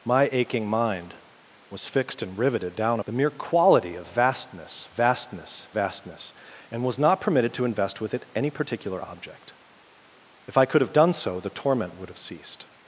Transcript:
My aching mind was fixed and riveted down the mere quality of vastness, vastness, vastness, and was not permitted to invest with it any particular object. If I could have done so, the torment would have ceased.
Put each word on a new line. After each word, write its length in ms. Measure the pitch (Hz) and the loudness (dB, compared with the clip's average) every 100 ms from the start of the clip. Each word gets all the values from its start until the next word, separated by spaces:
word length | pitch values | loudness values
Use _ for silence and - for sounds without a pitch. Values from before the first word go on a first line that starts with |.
My 260 | 117 127 139 | 2 4 4
aching 360 | 127 120 120 107 | 2 0 -2 0
mind 480 | 110 117 92 87 - - - - - - | 0 0 -2 -8 -16 -20 -20 -20 -20 -16
was 160 | 98 | -12
fixed 360 | - 135 127 - | -2 -2 -2 -6
and 160 | 101 95 | -8 0
riveted 380 | 131 117 90 | 0 0 -4
down 240 | 90 110 117 | -2 0 0
the 80 | - | -2
mere 180 | 117 147 | 0 0
quality 640 | - - 170 185 143 92 | -2 -2 4 6 6 4
of 120 | 87 85 | -10 -4
vastness, 800 | 120 123 127 - 90 76 - - | 2 2 2 -10 -14 -14 -14 -10
vastness, 760 | - 120 123 - 92 - - - | 2 2 2 -4 -12 -12 -14 -6
vastness, 600 | 110 98 - 90 80 - - - - - | -2 -2 -4 -14 -12 -12 -14 -20 -20 -10
and 140 | 113 | -4
was 140 | 127 123 | -4 2
not 220 | 160 190 | 2 4
permitted 320 | - 147 117 | 2 2 2
to 100 | - | 0
invest 360 | 123 104 98 - | -2 0 -2 -2
with 120 | 107 | -6
it 140 | 127 - | -6 -4
any 160 | 110 143 | -4 -4
particular 520 | - 147 117 101 92 | -4 -6 -4 -6 -6
object. 500 | - 87 - - - - - - - _ - - - - - | -8 -12 -16 -18 -20 -20 -20 -20 -20 _ -20 -20 -20 -20 0
If 100 | 139 | 4
I 80 | |
could 160 | 131 151 | 6 4
have 120 | 127 | 4
done 200 | 151 170 | 6 6
so, 280 | 175 - 92 | 4 -2 -4
the 100 | 95 | -6
torment 480 | - 139 127 87 85 | -2 0 0 -2 -8
would 100 | 90 | -14
have 100 | 87 | -12
ceased. 480 | - 85 - - - - | -12 -10 -14 -14 -16 -20